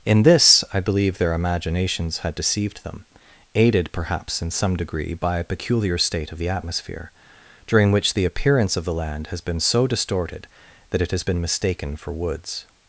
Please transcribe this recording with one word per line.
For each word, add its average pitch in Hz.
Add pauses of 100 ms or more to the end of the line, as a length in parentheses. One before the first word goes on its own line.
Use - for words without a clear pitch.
In 107
this - (100)
I 98
believe 98
their 85
imaginations 87
had 82
deceived -
them, - (480)
aided 107
perhaps -
in 85
some 92
degree 82
by 87
a 85
peculiar 98
state 80
of 82
the 85
atmosphere, 85 (560)
during 104
which 101
the 95
appearance 117
of 82
the 85
land 78
has 85
been 85
so 120
distorted 92 (420)
that 90
it 82
has 92
been 90
mistaken 82
for -
woods. 80 (220)